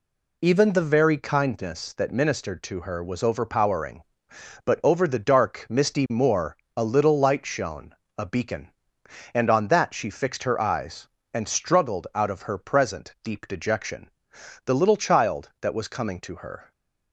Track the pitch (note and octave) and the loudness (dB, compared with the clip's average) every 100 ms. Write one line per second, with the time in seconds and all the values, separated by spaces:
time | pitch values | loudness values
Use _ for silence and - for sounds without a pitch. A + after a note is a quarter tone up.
0 | _ _ _ _ E3+ F3+ G#3+ F#3 D#3 D3+ | _ _ _ _ 2 4 4 4 2 4
1 | D#3 D3+ - C#3+ C#3 G#2+ F2+ D#2+ - - | 4 2 0 0 0 -2 -8 -8 -12 -6
2 | F#2+ A2+ D3+ C3+ - F2 - F#2+ F2+ F2 | -4 0 0 -2 -6 -10 -8 -8 -6 -8
3 | F2 F2+ A#2 A2+ A2+ A#2 G#2 F2+ C#2+ A#1+ | -6 -2 -2 -2 -2 2 2 0 -4 -12
4 | _ _ _ - - - - A#2 C#3 E3+ | _ _ _ -20 -20 -6 0 2 4 4
5 | F3+ B2 G2+ C3+ A2 - - A#2 D3 D3 | 0 0 4 4 4 -2 -4 0 0 0
6 | C3+ A#2 C3+ G2 D#2+ - _ - A2 C3 | 0 2 2 2 -2 -8 _ -4 2 4
7 | D3+ D3 C3+ C#3+ - - F2 D2+ E2 _ | 4 4 2 2 -4 -6 -6 -8 -16 _
8 | _ - G2 B2 - D#2+ C#2+ _ _ _ | _ -10 -4 -4 -4 -8 -10 _ _ _
9 | _ - - A#2+ A2+ A2 G#2 E3+ D3 - | _ -20 -4 0 4 2 4 2 2 -4
10 | A2 - C3 - B2+ - G#2+ D#2+ C2 - | -10 -4 -6 -4 -4 -2 0 -2 -4 -16
11 | - _ _ A#2+ G#2+ - - F3+ C#3 F#2 | -20 _ _ -8 -4 -6 2 2 2 -6
12 | - G#2 G#2 F#2+ - G2 - C#3 B2+ F2+ | -6 -4 -4 -4 -8 -8 0 0 2 -4
13 | - _ - G#2 - F2+ G#2+ G#2+ - - | -14 _ -10 -10 -10 -8 -2 -4 -4 -12
14 | - _ _ - - - - B2+ F#3+ G#3+ | -16 _ _ -20 -20 -10 -2 2 2 2
15 | - E3 A2 D2+ - _ G#2 F#2+ G#2+ - | 4 4 4 -2 -10 _ -4 -4 -8 -6
16 | A2+ F2+ - E2 - - - _ _ _ | -6 -6 -10 -12 -12 -16 -18 _ _ _
17 | _ | _